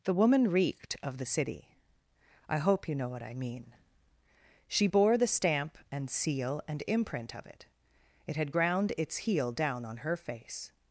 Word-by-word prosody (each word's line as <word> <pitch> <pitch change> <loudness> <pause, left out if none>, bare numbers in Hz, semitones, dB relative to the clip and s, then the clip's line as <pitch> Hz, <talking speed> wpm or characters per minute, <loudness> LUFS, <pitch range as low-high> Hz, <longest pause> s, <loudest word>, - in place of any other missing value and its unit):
The 190 - +1
woman 235 +4 +6
reeked 185 0 +1
of 135 -2 -6
the 130 - -5
city. - - -2 0.8
I 155 - +1
hope 195 +5 +2
you 155 - -2
know 130 -3 -3
what 125 -1 -8
I 120 0 -10
mean. 120 -1 -8 0.9
She 205 - +4
bore 205 +4 +6
the 245 0 +4
stamp, 160 -7 +1
and 140 -1 -5
seal, 140 0 -1
and 150 -1 -5
imprint 215 - -2
of - - -12
it. - - -19 0.6
It 155 - -6
had 155 -3 -2
ground 175 +6 +2
its 160 - -2
heel 150 - 0
down 125 -3 -2
on 110 +1 -10
her 155 +7 -2
face. 120 -9 -9
155 Hz, 175 wpm, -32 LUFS, 125-190 Hz, 0.9 s, woman